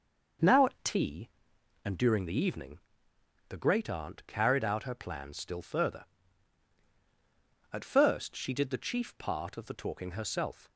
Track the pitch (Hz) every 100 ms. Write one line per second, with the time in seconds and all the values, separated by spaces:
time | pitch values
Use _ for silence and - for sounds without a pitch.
0 | _ _ _ _ 165 262 262 - - -
1 | 95 78 113 _ _ _ _ _ 104 90
2 | 120 107 87 101 190 98 67 73 _ _
3 | _ _ _ _ _ 87 135 208 160 85
4 | 78 - - - 113 135 110 107 127 120
5 | - 73 69 - - 87 - 156 165 -
6 | - _ _ _ _ _ _ _ _ _
7 | _ _ _ _ _ _ _ 107 - 262
8 | 294 82 - - - 131 139 127 - 247
9 | 233 _ - 80 85 - 113 - 98 78
10 | 90 92 110 - 120 - -